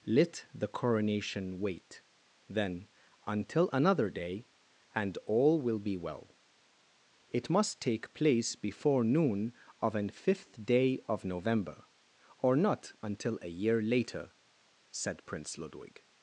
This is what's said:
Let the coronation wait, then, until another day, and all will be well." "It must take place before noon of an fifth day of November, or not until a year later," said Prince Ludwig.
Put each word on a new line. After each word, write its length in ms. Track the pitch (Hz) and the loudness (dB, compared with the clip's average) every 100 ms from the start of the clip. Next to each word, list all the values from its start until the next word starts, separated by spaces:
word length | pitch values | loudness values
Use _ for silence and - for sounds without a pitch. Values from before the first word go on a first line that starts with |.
Let 420 | - 117 165 - - | 4 4 4 0 -16
the 140 | 113 107 | -6 -6
coronation 920 | - 123 110 107 104 - 104 92 92 | -2 2 2 2 0 -2 -6 -6 -4
wait, 420 | 101 87 _ - _ _ _ _ - | -4 -4 _ -20 _ _ _ _ -4
then, 400 | 104 101 87 104 _ _ _ - | -2 -2 -4 -10 _ _ _ -4
until 420 | 107 104 156 180 | -2 0 2 2
another 380 | 131 170 170 104 | 4 4 4 0
day, 360 | 85 87 98 - _ _ _ _ | -2 -6 -6 -10 _ _ _ _
and 240 | 113 101 87 - | -2 -2 -4 0
all 340 | 110 143 160 | 4 4 4
will 180 | 120 110 | 0 -2
be 180 | 101 92 | -2 -4
well." 380 | 82 71 - _ _ _ _ _ _ _ _ _ _ | -6 -8 -14 _ _ _ _ _ _ _ _ _ _
"It 200 | 123 - | -4 0
must 300 | 180 208 - | 0 0 -2
take 340 | 135 110 - | -2 -2 -4
place 400 | - 151 117 113 | 0 4 4 0
before 500 | - 104 - 151 135 | -4 -6 0 2 4
noon 480 | 113 147 156 101 113 - - - | 4 4 2 0 -4 -8 -20 -4
of 140 | 110 | -2
an 140 | 104 101 | 0 -4
fifth 540 | - - 190 - - | -2 -2 -2 -4 -12
day 360 | 104 123 131 131 - | 2 4 4 0 -4
of 160 | 107 | -4
November, 600 | 95 90 104 113 85 73 - _ _ _ - - | -2 -2 2 0 0 -10 -20 _ _ _ -20 -2
or 180 | 127 131 | 2 4
not 360 | 202 135 - - | 2 0 -6 -10
until 360 | 107 101 120 110 | -8 -4 -4 -4
a 60 | 87 | -6
year 340 | 85 107 113 | -2 0 2
later," 500 | 107 123 113 87 82 _ _ _ _ _ _ | 2 0 0 -6 -10 _ _ _ _ _ _
said 360 | - - 85 - | -6 -6 -6 -8
Prince 320 | 85 76 - | -10 -8 -12
Ludwig. 440 | 78 71 - - _ _ | -12 -12 -16 -20 _ _